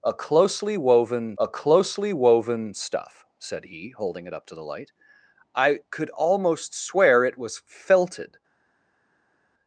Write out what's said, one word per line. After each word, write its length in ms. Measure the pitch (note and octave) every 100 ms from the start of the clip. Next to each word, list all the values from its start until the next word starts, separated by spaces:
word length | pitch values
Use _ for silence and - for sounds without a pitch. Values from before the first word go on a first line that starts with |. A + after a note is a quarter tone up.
"A 100 | A#2+
closely 640 | - - D3+ G3 - G#3 G#3
woven 600 | B2+ A#2+ A2+ A#2+ A2+ G2+
a 100 | A2
closely 640 | - C#3+ E3+ F#3+ - G#3
woven 600 | F3 B2 A#2 A2+ A#2 A2
stuff," 520 | G2 - - - _ _ _
said 280 | - F2 -
he, 240 | E2 G#2
holding 360 | C3 G2 F2 F2
it 80 |
up 120 | D#2+ -
to 80 | D#2+
the 80 |
light. 280 | D2+ D2 C#3+ _ _ _ _ _ _
"I 280 | - C3+ D3 _
could 200 | - D#3
almost 640 | - D#3+ G3 F3+ D#3 -
swear 500 | - - F3+ F3+ B2
it 140 | B2+ B2+
was 220 | A#2 - _
'felted.'" 720 | - - F#3+ F3+ - - _ _ _ _ _ _ _ _ _ _ _ _ _